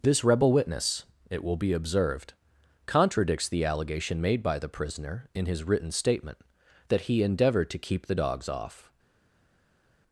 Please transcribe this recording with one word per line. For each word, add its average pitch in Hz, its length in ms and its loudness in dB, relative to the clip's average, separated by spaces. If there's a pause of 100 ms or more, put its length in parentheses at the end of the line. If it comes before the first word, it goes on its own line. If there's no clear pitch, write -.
This 139 200 2
rebel 120 280 6
witness, - 520 0 (260)
it 90 140 -6
will 85 140 0
be 95 160 0
observed, 82 600 -2 (540)
contradicts 110 600 2
the 87 160 -2
allegation 78 560 -4
made 104 220 0
by 80 160 -2
the 76 120 -6
prisoner 76 640 -8
in 95 100 -2
his 80 180 -4
written 82 280 0
statement, - 480 -2 (480)
that 104 140 2
he 117 200 2
endeavored 101 480 2
to - 80 -10
keep - 300 -4
the 95 80 -2
dogs 67 340 -2
off. - 460 -10 (1200)